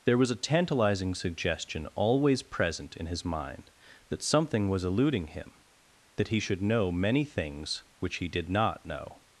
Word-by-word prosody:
There 120 -1 +5
was 130 0 +4
a - - 0
tantalizing 110 - +2
suggestion 80 -3 -3
always 130 +5 +4
present 135 - -3
in 80 - -7
his 85 +1 -5
mind 80 -6 -6 0.4
that - - -6
something 145 -9 +3
was 95 -1 0
eluding 95 - +2
him, 75 - -13 0.6
that 105 -1 -1
he 110 - +2
should 100 -2 -2
know 105 -2 +2
many 100 +11 +2
things 75 - -5 0.2
which - - -3
he 90 - -3
did 85 +1 -4
not 105 -2 +1
know. - - -10
100 Hz, 165 wpm, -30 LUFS, 85-125 Hz, 0.6 s, There